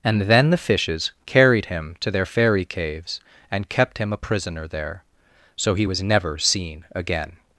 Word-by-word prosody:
And 110 Hz, -2 st, +2 dB
then 115 Hz, +8 st, +6 dB
the 180 Hz, -, +4 dB
fishes 80 Hz, -, -1 dB
carried 130 Hz, -5 st, +6 dB
him 85 Hz, -1 st, -8 dB
to -, -, -2 dB
their 95 Hz, -2 st, -1 dB
fairy 110 Hz, -3 st, +2 dB
caves 85 Hz, -4 st, -7 dB, 0.3 s
and 100 Hz, 0 st, -4 dB
kept 125 Hz, 0 st, +1 dB
him 105 Hz, -1 st, -4 dB
a 105 Hz, -, -3 dB
prisoner 85 Hz, -8 st, -5 dB
there, 80 Hz, +3 st, -9 dB, 0.5 s
so -, -, 0 dB
he 105 Hz, -, 0 dB
was 95 Hz, -2 st, -2 dB
never 95 Hz, -7 st, 0 dB
seen 80 Hz, -2 st, 0 dB
again. -, -, -4 dB
95 Hz, 175 wpm, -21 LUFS, 80-110 Hz, 0.5 s, then